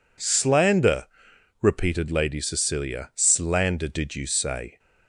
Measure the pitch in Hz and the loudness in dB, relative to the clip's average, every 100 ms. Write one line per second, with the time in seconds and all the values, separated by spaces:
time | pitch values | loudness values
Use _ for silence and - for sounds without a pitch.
0 | _ _ - - 131 139 190 196 113 65 | _ _ -2 0 2 4 4 4 4 2
1 | - _ - _ _ _ 107 - 90 85 | -6 _ -20 _ _ _ 2 2 0 0
2 | 80 80 78 73 - 73 - 73 69 62 | 0 0 0 -2 -6 -4 -4 -4 -4 -8
3 | 67 - - - 85 90 92 87 78 82 | -10 -2 0 2 2 2 2 0 -4 -4
4 | 73 73 67 - 69 64 60 _ _ _ | -6 -6 -6 -4 -4 -6 -10 _ _ _